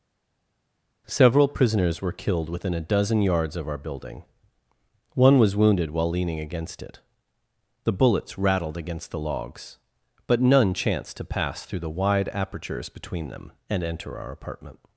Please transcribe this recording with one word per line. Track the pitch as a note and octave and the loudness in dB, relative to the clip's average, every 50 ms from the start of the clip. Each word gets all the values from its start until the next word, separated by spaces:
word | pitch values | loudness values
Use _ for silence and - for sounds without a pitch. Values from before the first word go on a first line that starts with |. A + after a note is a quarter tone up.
| _ _ _ _ _ _ _ _ _ _ _ _ _ _ _ _ _ _ _ _ _ | _ _ _ _ _ _ _ _ _ _ _ _ _ _ _ _ _ _ _ _ _
Several | - - - C3+ A#2+ A#2 C#3+ C#3+ | -12 2 6 6 6 8 6 4
prisoners | C3+ - - C3+ A2+ G#2+ G#2 F2+ F2 E2 - | 2 4 2 2 2 4 2 2 2 0 0
were | G2 F2+ | -4 -6
killed | E2+ - - G#2+ F#2 E2+ D#2+ D#2+ | -6 -4 -2 -2 0 0 -2 -4
within | E2+ F2 - F#2+ F2 | -6 -6 -4 -4 -4
a | E2 | -4
dozen | D#2+ - G#2 G2+ G2+ G2 A2+ G#2+ | -2 0 0 0 2 2 2 2
yards | G2+ G2 F2 E2 E2 D#2 D#2+ | 2 2 2 2 0 -2 -4
of | F2 D2 | -6 -6
our | D2 D2 | -6 -8
building. | C#2 C#2+ D#2+ C#2 C2 - A#1+ A1+ - - _ _ _ _ _ _ _ _ _ _ _ _ _ _ _ _ _ _ | -6 -6 -8 -8 -8 -10 -12 -14 -14 -16 _ _ _ _ _ _ _ _ _ _ _ _ _ _ _ _ _ _
One | B2+ B2+ C3+ C#3 C3 | 6 6 8 8 8
was | A2+ G2+ G2 | 6 4 4
wounded | G2+ G#2+ G#2+ G#2 F2+ E2 D2+ | 4 4 4 4 4 0 -2
while | D#2 E2 E2 E2+ | 0 0 0 0
leaning | E2+ F2+ F2+ F2 E2 D#2 | 0 -2 -2 -2 -2 -4
against | D#2 D2+ E2+ E2 E2 - - - | -6 -6 -6 -6 -6 -8 -10 -14
it. | - - - - _ _ _ _ _ _ _ _ _ _ _ _ _ _ _ _ | -14 -16 -16 -20 _ _ _ _ _ _ _ _ _ _ _ _ _ _ _ _
The | _ A#2 | _ -4
bullets | G2 F#2+ C3+ B2 G#2 E2 - - - - | 2 4 4 4 4 2 -2 -6 -6 -2
rattled | G2 G2 F#2+ F#2 F2 D#2+ D#2 | 0 2 2 2 -2 -4 -6
against | E2+ D#2+ E2 E2+ E2 - - | -6 -6 -6 -8 -8 -8 -8
the | - D#2 | -8 -6
logs, | D2+ D2+ D2 B1 A1+ B1 C#2 - - - - _ _ _ _ _ _ _ _ _ _ - | -4 -4 -4 -4 -6 -8 -12 -16 -20 -20 -20 _ _ _ _ _ _ _ _ _ _ 0
but | B2 A#2 | 2 2
none | B2+ B2+ C3+ C3+ A2+ F#2+ F#2 | 4 6 6 6 4 4 0
chanced | - - A2+ F2+ D2 - - - | 0 0 -2 -2 -2 -4 -10 -10
to | - F2+ | -12 -8
pass | - - G#2 D#2+ C#2+ C#2+ - - | -6 -4 -4 -4 -4 -6 -10 -10
through | - - F2+ | -8 -8 -6
the | D#2+ D#2+ | -6 -6
wide | D#2+ F2+ F#2+ G2+ G2+ G2 G2 - | -4 -2 0 2 2 0 0 -2
apertures | - G2+ F#2+ - - D#2+ - - D2 B1 B1 - | -4 -6 -6 -6 -6 -12 -8 -6 -8 -8 -8 -10
between | _ - - - F#2+ E2+ D#2+ C2 | _ -16 -10 -6 -6 -6 -6 -6
them, | G#1 G1+ G1+ - _ _ _ _ | -8 -12 -14 -16 _ _ _ _
and | G#2+ F#2 | -4 -4
enter | F2 E2 E2+ E2 - - B1 | -2 -4 -6 -6 -8 -10 -10
our | A1 G#1+ A#1+ | -10 -10 -10
apartment. | C#2 - - - - _ - D2 - _ _ _ _ | -12 -10 -10 -12 -12 _ -14 -18 -18 _ _ _ _